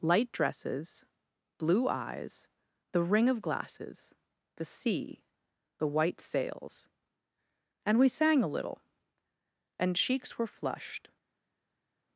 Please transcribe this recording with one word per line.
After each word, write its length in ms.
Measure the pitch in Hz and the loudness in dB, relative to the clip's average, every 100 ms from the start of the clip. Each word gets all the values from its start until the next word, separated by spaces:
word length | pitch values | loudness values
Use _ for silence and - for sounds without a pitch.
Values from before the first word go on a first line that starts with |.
Light 280 | 160 180 247 | 4 2 2
dresses, 720 | - 139 - 139 139 165 - _ _ _ _ _ _ | 0 -2 0 -6 -6 -8 -18 _ _ _ _ _ _
blue 280 | 160 202 254 | 2 2 2
eyes, 600 | 131 120 123 - - - _ _ _ _ | -2 -4 -6 -8 -12 -20 _ _ _ _
the 120 | 175 | -2
ring 260 | 170 208 240 | 2 4 4
of 120 | 240 | 2
glasses, 760 | 175 139 - - - - - _ _ _ _ | -2 -4 -4 -10 -12 -12 -20 _ _ _ _
the 100 | - | -10
sea, 580 | - - 240 165 - - _ _ _ _ _ _ | -10 -4 -2 0 -4 -12 _ _ _ _ _ _
the 80 | |
white 340 | 151 147 165 - | -2 2 0 -2
sails. 680 | - 139 - - - - _ _ _ _ _ _ _ _ _ _ | -4 -2 -2 -6 -12 -16 _ _ _ _ _ _ _ _ _ _
And 140 | 196 226 | 2 4
we 80 | 262 | 4
sang 360 | - 311 302 | 4 4 4
a 40 | 170 | 2
little. 340 | 143 - - _ _ _ _ _ _ _ _ _ - | -2 -4 -8 _ _ _ _ _ _ _ _ _ -4
And 180 | 185 | -2
cheeks 440 | 175 - 262 - - | 0 0 -2 -4 -6
were 80 | 226 | -6
flushed. 640 | _ 135 - - - - _ _ _ _ _ _ _ _ _ _ | _ -6 -6 -10 -14 -16 _ _ _ _ _ _ _ _ _ _